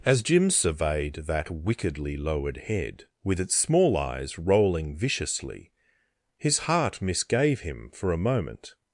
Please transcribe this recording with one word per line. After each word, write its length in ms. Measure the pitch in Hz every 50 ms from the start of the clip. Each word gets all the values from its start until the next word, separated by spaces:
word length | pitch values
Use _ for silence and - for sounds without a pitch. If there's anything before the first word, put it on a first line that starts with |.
| -
As 200 | 131 135 127
Jim 280 | 110 - 165 175 185 190
surveyed 760 | - - - 87 76 76 80 76 76 76 73 73 71 82 76
that 240 | 76 80 76 76 -
wickedly 680 | 87 78 78 101 117 - - 87 71 73 73 73 71
lowered 400 | 71 71 78 78 73 69 71 67
head 480 | - - - 107 98 73 53 50 - - _ _ _
with 160 | _ 98 95 87
its 160 | 92 - -
small 440 | - - - 156 175 190 156 104 73
eyes 400 | 69 64 64 65 69 69 - -
rolling 580 | 82 92 98 107 104 95 87 80 78 76 73
viciously, 760 | 78 110 139 - - 78 - - - - 64 50 50 - _ _ _ _ _ _ _ _ _ _ _ _ _ _ _
his 220 | - 151 143 -
heart 420 | - - 165 175 147 104 - -
misgave 600 | 98 95 87 - - - 117 120 143 151 139 -
him 280 | - 80 67 57 57 58
for 220 | - - - 92 85
a 100 | 82 92
moment. 520 | 120 135 120 82 60 57 - - - - _ _ _